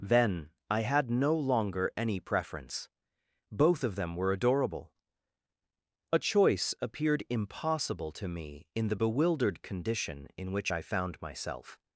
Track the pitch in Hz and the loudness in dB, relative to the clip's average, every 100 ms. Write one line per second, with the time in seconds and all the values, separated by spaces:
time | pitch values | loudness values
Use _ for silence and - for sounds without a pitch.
0 | 101 120 117 87 76 _ _ 110 110 143 | 4 4 4 0 -6 _ _ -2 2 0
1 | 127 120 143 160 135 120 104 92 92 - | 2 2 2 2 2 2 2 0 -2 0
2 | 117 98 - 98 - 78 64 - - _ | -2 -2 0 0 0 -10 -8 -12 -12 _
3 | _ _ _ _ _ 104 156 180 117 95 | _ _ _ _ _ 2 4 4 0 -2
4 | 87 85 95 98 120 139 123 80 73 _ | -4 0 0 2 2 2 0 -4 -10 _
5 | _ _ _ _ _ _ _ _ _ _ | _ _ _ _ _ _ _ _ _ _
6 | _ 160 - 208 185 95 - - 117 - | _ 0 2 6 6 4 -2 -4 -8 -2
7 | 151 147 - 123 101 - 160 160 - 90 | 0 0 0 -2 -2 -4 -2 -2 -2 -4
8 | 80 - 92 85 78 73 - 113 110 101 | -6 -6 -6 -4 -8 -12 -8 -2 0 2
9 | 113 120 170 156 117 85 - 92 85 92 | 2 2 2 2 0 0 -6 -4 -2 -2
10 | - 71 71 - 92 98 - 85 - 98 | -4 -8 -12 -8 -4 -2 0 -4 -2 -2
11 | 92 82 78 80 - 62 - - _ | -2 -6 -10 -8 -8 -8 -12 -20 _